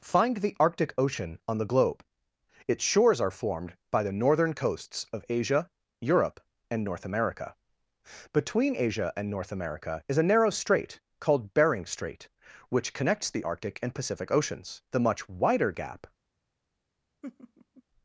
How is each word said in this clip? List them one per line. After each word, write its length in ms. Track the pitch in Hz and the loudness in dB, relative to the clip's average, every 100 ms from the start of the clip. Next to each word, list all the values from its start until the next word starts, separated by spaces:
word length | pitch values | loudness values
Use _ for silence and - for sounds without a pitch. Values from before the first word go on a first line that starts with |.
Find 360 | - 180 240 214 | 2 2 4 0
the 200 | 196 - | -2 2
Arctic 360 | 160 - 165 - | 2 2 -2 2
Ocean 400 | 135 - 87 85 - | 0 0 -6 -6 -4
on 120 | 110 | -2
the 60 | |
globe. 380 | 110 127 107 73 - _ _ _ _ _ - | 2 4 4 0 -16 _ _ _ _ _ -2
Its 160 | 117 | 0
shores 380 | - 196 233 143 | 2 4 4 4
are 80 | 95 | 0
formed 480 | - 110 82 87 - _ | -2 -4 -4 -8 -14 _
by 100 | 113 | 0
the 100 | 104 | 0
northern 440 | 98 123 151 165 | 2 2 4 2
coasts 500 | 151 123 90 - - - | 0 -2 -2 -8 -10 -8
of 100 | 110 - | -10 -4
Asia, 400 | 120 117 143 170 _ _ _ | -2 2 0 -2 _ _ _
Europe, 400 | 120 165 85 - _ _ _ | 0 2 2 -4 _ _ _
and 120 | 113 | -4
North 220 | 101 87 | -2 -6
America. 500 | 95 104 107 - - - _ _ _ _ - - - | -4 -2 -2 -4 -12 -14 _ _ _ _ -20 -20 -2
Between 420 | 151 143 220 277 | -2 0 0 0
Asia 380 | 247 120 104 87 | 0 0 0 -4
and 140 | - 104 | -4 -4
North 220 | 101 87 | -4 -6
America 500 | 98 82 76 - 80 - | -6 -6 -6 -6 -8 -2
is 100 | 139 | 0
a 60 | |
narrow 260 | 170 220 226 | 4 4 2
strait, 500 | - - 196 - - _ _ | 0 0 0 0 -16 _ _
called 340 | - 143 104 | 0 2 2
Bering 320 | - 156 113 | 4 4 2
Strait, 440 | 85 - 85 - - _ - - - | -4 -8 -8 -10 -20 _ -20 -20 -2
which 240 | 123 - | -2 -2
connects 360 | - 139 208 - | -2 0 0 -4
the 160 | 117 | -4
Arctic 340 | 82 85 104 - | -4 -4 -6 -6
and 100 | 123 | -6
Pacific 380 | - - 98 - | -6 -6 -6 0
Oceans. 520 | 143 147 - - - _ | 0 0 -8 -12 -18 _
The 100 | 127 | 0
much 260 | 117 101 - | 2 0 -6
wider 460 | 92 139 247 120 | 0 0 2 0
gap 340 | 85 71 - - _ _ _ _ _ _ _ _ _ _ _ 277 _ - _ _ 269 _ _ | -2 -8 -10 -18 _ _ _ _ _ _ _ _ _ _ _ -16 _ -20 _ _ -20 _ _